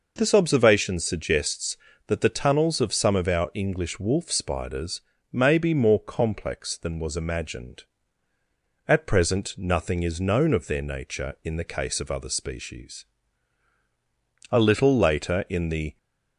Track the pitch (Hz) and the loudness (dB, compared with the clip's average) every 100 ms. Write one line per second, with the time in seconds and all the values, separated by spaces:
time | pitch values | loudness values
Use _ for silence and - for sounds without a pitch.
0 | _ - 220 214 165 135 113 104 - 87 | _ -4 4 4 4 6 6 6 2 -4
1 | - 87 - 78 - - - - _ _ | -4 -6 0 0 0 -6 -8 -10 _ _
2 | - 104 110 - 143 143 165 160 117 - | -6 0 0 2 2 2 0 0 -2 0
3 | 107 98 90 85 87 107 98 90 87 - | 2 2 2 0 0 -2 -4 -2 -6 -4
4 | 98 156 - - - 67 64 65 85 - | -2 -2 -2 -6 -4 -6 -4 -6 -8 -10
5 | _ _ _ 120 131 165 165 156 110 104 | _ _ _ 0 2 4 2 2 4 4
6 | - - 117 101 67 62 - - 85 82 | 2 -2 -2 -2 -8 -8 -10 -8 -6 -6
7 | 80 78 82 85 80 - 62 60 _ _ | -4 -4 -4 -4 -6 -10 -14 -20 _ _
8 | _ _ _ _ _ _ _ _ - 156 | _ _ _ _ _ _ _ _ 0 0
9 | - 101 85 92 - - 90 85 - 90 | 4 2 4 0 -4 -8 -2 -2 0 -2
10 | 85 82 95 113 160 107 - 73 71 67 | -2 -2 0 2 2 0 -2 -4 -4 -8
11 | 65 - 67 - 82 80 85 - 67 - | -10 -8 -8 -8 -8 -6 -6 -6 -6 -6
12 | 71 69 64 - 71 62 - 62 60 - | -6 -8 -6 -8 -8 -12 -14 -16 -16 -20
13 | - _ _ _ _ _ _ _ _ _ | -20 _ _ _ _ _ _ _ _ _
14 | _ _ _ _ - 120 107 107 139 131 | _ _ _ _ 0 2 4 4 4 4
15 | 82 76 - 90 - 92 82 80 78 _ | 2 2 -2 -4 -2 -4 -2 -4 -6 _
16 | _ _ _ | _ _ _